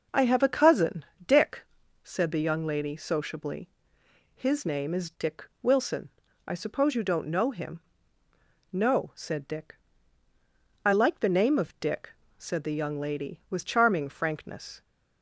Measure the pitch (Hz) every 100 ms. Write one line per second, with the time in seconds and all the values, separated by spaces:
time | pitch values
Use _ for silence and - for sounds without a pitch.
0 | _ - 254 247 269 - 311 254 165 165
1 | - _ 180 277 - - _ _ _ _
2 | - - 165 156 156 156 160 147 147 156
3 | - 156 - 156 147 147 170 _ _ _
4 | _ _ _ _ 254 285 170 143 147 175
5 | 170 _ 156 - - _ 233 269 - 143
6 | - _ _ _ - 175 214 - 294 240
7 | 190 165 - 170 254 208 143 165 _ _
8 | _ _ _ _ _ _ _ 185 226 262
9 | - - - 151 139 156 - - _ _
10 | _ _ _ _ _ _ _ _ 202 196
11 | 254 - 202 180 233 294 165 _ 156 -
12 | - - _ _ - 170 151 151 151 147
13 | 147 147 139 - _ 180 - 240 233 175
14 | 139 - 160 156 - - - - _ _
15 | _ _